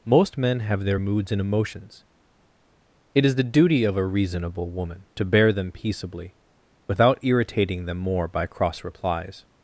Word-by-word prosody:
Most 155 +10 +4
men 125 -2 0
have 105 -2 -2
their 100 0 0
moods 100 +1 -2
and 100 -2 0
emotions, 105 +2 -4 1.1
it 140 0 +4
is 135 - +4
the 130 - +2
duty 150 +1 +4
of 100 -2 0
a 95 - +1
reasonable 90 -3 -3
woman 90 +1 -9
to 110 -3 -2
bear 110 +3 +6
them 95 -3 -5
peaceably, 90 -2 -8 0.5
without 115 +6 +5
irritating 105 -7 0
them 90 0 -6
more 90 -2 -2
by - - -3
cross - - -3
replies. 90 +3 -6
100 Hz, 160 wpm, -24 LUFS, 90-115 Hz, 1.1 s, bear